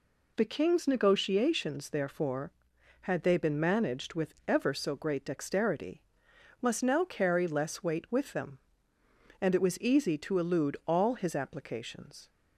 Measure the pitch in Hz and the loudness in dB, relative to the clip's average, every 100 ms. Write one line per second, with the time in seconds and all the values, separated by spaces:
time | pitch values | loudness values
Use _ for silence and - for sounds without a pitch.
0 | _ _ _ - 220 - 320 349 - 262 | _ _ _ -2 -2 2 2 4 2 4
1 | 202 202 - 196 269 320 165 139 - 151 | 4 4 2 2 2 0 -4 -8 -6 -4
2 | 139 - 147 131 147 _ _ _ _ _ | -4 -2 -2 -2 -8 _ _ _ _ _
3 | - 180 180 175 160 147 165 208 185 131 | -2 0 2 4 2 0 2 2 0 -4
4 | - 165 156 - - 294 147 135 - 139 | -6 -6 -6 -8 -2 0 0 -2 -6 -4
5 | 156 139 - 135 - 190 220 151 90 - | -4 -4 -6 -10 -4 0 0 -2 -8 -12
6 | _ _ _ - - _ 240 226 254 285 | _ _ _ -20 -20 _ -2 0 2 2
7 | 359 - 190 175 180 147 156 - 175 160 | 0 0 2 2 2 0 -2 -4 -4 -4
8 | - 247 277 156 139 135 _ _ _ _ | -2 -2 -2 -6 -8 -14 _ _ _ _
9 | _ _ - - 190 180 180 - 240 285 | _ _ -20 -2 2 4 2 0 2 2
10 | 185 151 - 190 170 180 143 - - 170 | 2 -2 0 -2 2 2 0 -2 0 2
11 | 214 254 175 160 131 139 - 120 - - | 2 0 -2 -2 -4 -10 -8 -10 -8 -14
12 | 143 - - _ _ | -18 -20 -20 _ _